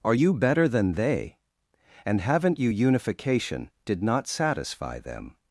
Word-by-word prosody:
Are 110 +1 +3
you 160 +11 +4
better 155 +2 +3
than 100 -9 +1
they? - - -2 0.7
and 100 0 0
haven't 170 - +1
you 125 -2 +1
unification?" 125 +2 0
did 105 -2 -3
not 115 +5 0
satisfy 155 -3 -3
them. - - -14
125 Hz, 140 wpm, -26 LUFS, 110-155 Hz, 0.7 s, you